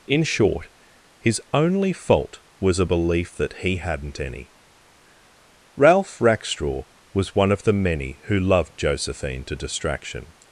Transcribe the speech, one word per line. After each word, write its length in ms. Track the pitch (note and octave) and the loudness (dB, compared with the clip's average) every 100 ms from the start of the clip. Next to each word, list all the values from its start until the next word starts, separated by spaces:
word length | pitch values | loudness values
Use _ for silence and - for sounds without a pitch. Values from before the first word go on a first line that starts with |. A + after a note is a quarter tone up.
| - | 0
In 160 | D3 | 0
short, 460 | D#3 - G2+ - - _ _ _ _ _ | 0 2 2 2 -10 _ _ _ _ _
his 220 | A#2 A2 - | -2 -2 -2
only 400 | C#3 E3 F#3+ G3 | 0 2 0 -2
fault 480 | E3+ - F2+ C#2 - _ _ | -4 2 2 2 -12 _ _
was 200 | F#2+ F2+ | 0 2
a 60 | |
belief 520 | F2 F2 E2+ E2+ E2+ - | 2 2 2 0 -2 -4
that 180 | D2 | -6
he 240 | - F#2 F2+ | -2 -4 -2
hadn't 440 | F2 D2 C#2+ - | -4 -6 -8 -8
any. 320 | C#2 A#1+ B1 _ _ _ _ _ _ _ _ _ _ _ _ - | -8 -10 -16 _ _ _ _ _ _ _ _ _ _ _ _ 4
Ralph 440 | D3 F#3 F#3+ - | 6 6 0 0
Rackstraw 640 | A#2 A2 - - D2 C2+ - _ _ | 2 2 -2 -6 -4 -4 -10 _ _
was 220 | G2 F#2 G2+ | -2 0 2
one 160 | G2 | 2
of 120 | G2+ | 2
the 80 | - | 2
many 480 | G2+ F#2 D#2 C2+ C2+ | 2 0 -2 -6 -10
who 160 | - G2+ | -2 0
loved 380 | F#2 F#2 E2 - | 4 2 2 -4
Josephine 680 | D#2 C#2+ - C2+ C#2 C2 C2 | -2 -2 -6 -6 -8 -8 -10
to 100 | C#2 | -10
distraction. 800 | C#2 - D#2+ C2+ - A#1+ - _ _ | -8 -6 -6 -6 -8 -14 -14 _ _